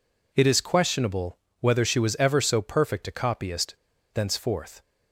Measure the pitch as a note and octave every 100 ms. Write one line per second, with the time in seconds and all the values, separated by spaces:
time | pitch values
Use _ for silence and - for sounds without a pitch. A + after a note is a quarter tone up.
0 | _ _ _ - C3+ B2 - F3+ E3+ -
1 | A2+ F#2+ F2 - _ _ A#2+ A#2+ A#2 C3
2 | A2 - C3+ C#3+ - A2+ - D3+ D3+ G2+
3 | - - B2 - F#2+ E2+ - - _ _
4 | _ - G2+ - B2+ F#2 D2+ - _ _
5 | _